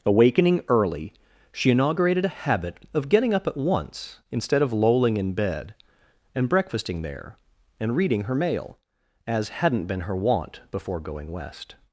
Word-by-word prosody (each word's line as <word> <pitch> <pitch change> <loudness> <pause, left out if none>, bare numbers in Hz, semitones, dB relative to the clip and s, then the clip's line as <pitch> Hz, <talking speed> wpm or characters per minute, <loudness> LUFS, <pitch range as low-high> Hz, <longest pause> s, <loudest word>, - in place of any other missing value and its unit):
Awakening 125 - +6
early, 95 - +1 0.4
she - - +1
inaugurated 180 +9 +3
a - - +1
habit 105 - -3
of 145 -3 -2
getting 220 - +4
up 195 0 0
at - - -2
once, 170 +8 -3
instead 130 +5 +1
of 145 -4 +2
lolling 115 +1 +3
in 95 -2 -2
bed, 90 -5 -3 0.6
and 125 -1 +1
breakfasting 115 - -1
there, 70 -5 -10 0.4
and 115 +3 -2
reading 180 - +1
her 130 +5 -3
mail, 170 +4 -2 0.5
as 110 -2 -2
hadn't 165 -10 0
been 95 -1 -4
her 95 +2 -5
wont 100 -3 -1
before 90 -4 -6
going 75 0 -10
West. 90 +1 -11
115 Hz, 155 wpm, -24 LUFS, 95-150 Hz, 0.6 s, Awakening